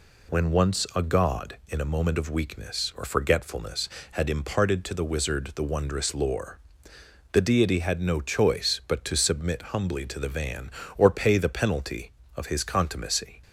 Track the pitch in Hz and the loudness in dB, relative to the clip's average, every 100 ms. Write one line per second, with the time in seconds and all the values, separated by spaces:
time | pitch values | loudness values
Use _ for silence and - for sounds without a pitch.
0 | - _ - 85 82 85 92 95 - 92 | -20 _ -2 0 4 4 4 2 -2 -2
1 | 82 92 87 60 - - - 78 71 80 | 2 2 2 0 -8 -14 -6 -4 0 0
2 | 85 80 80 78 73 - - - - - | 2 0 -2 -2 -4 -8 -10 -6 -6 -6
3 | - - 71 82 - 62 55 - - - | -2 -2 2 2 2 -10 -8 -8 -8 -10
4 | - - 78 76 73 - 101 95 - 90 | -10 -2 0 -2 -2 0 2 0 -2 -4
5 | 80 78 76 73 67 - 73 76 71 69 | -2 -2 -2 -2 -4 -6 -4 -2 -2 -4
6 | - 71 69 62 - - - - - - | -4 -2 -2 -2 -8 -16 -20 -20 -20 -20
7 | - - _ 101 92 120 107 92 90 85 | -20 -20 _ 2 4 4 6 4 0 0
8 | 90 80 69 - 101 - - - - - | 0 0 0 4 4 4 -2 -4 -2 -4
9 | - 78 - 76 87 78 - 107 95 71 | -2 0 0 0 -2 -4 -4 -2 -2 -4
10 | 69 69 69 78 69 - 67 - - - | -6 -6 -4 -4 -4 -6 -10 -14 -14 6
11 | 101 - 113 104 85 - 113 73 - 58 | 6 8 4 4 2 0 0 0 -4 -10
12 | - _ - - - 76 - 98 82 - | -10 _ -14 -12 -4 -4 0 0 0 -4
13 | - - - - - | -4 -4 -6 -20 -20